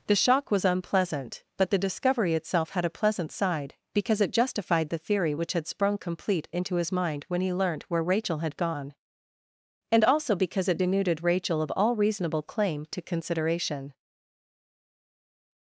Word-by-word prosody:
The 205 - +5
shock 255 +7 +4
was 200 -2 +2
unpleasant, 180 - 0
but 190 -1 +2
the 195 - +3
discovery 195 +1 +1
itself 160 +1 0
had 175 -2 -1
a - - +1
pleasant 200 -2 -1
side, 160 -8 -2 0.2
because 205 +1 +1
it 205 - +2
justified 190 - +1
the 165 - -2
theory 165 -2 0
which 170 +3 -2
had 170 -4 -2
sprung 205 0 0
complete 170 -1 -3
into 180 +1 -2
his 175 0 0
mind 165 -6 -2
when 180 0 -1
he 185 -1 0
learnt 180 -4 -1
where 165 -1 +1
Rachel 185 -2 0
had 155 -1 -4
gone, 145 -5 -3 1.0
and 225 -1 +6
also 270 -4 +4
because 190 +1 -1
it 180 0 +1
denuded 185 -3 +1
Rachel 175 -2 +1
of 155 - -2
all 220 +5 +3
reasonable 190 -8 0
claim 160 -5 -2
to 180 - -6
consideration. 165 -4 -2
180 Hz, 165 wpm, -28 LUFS, 165-200 Hz, 1.0 s, and